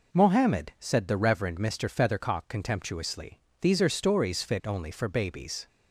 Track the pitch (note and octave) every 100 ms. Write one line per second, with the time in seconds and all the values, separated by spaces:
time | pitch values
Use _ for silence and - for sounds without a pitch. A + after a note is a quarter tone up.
0 | _ E3+ G3 G#3+ B3+ G2 D2+ _ - B2
1 | F#2 G2+ A2+ A2+ F#2 E2+ A2 - A2 -
2 | A#2+ G#2 - F2 _ G#2+ F#2+ G2+ - E2+
3 | - - - - _ _ F3 F#3+ F3 -
4 | F#3+ G3+ G2+ F2 - G2+ G#2+ G2 D#2+ -
5 | A2+ B2 F#2+ D2 B1 - - _ _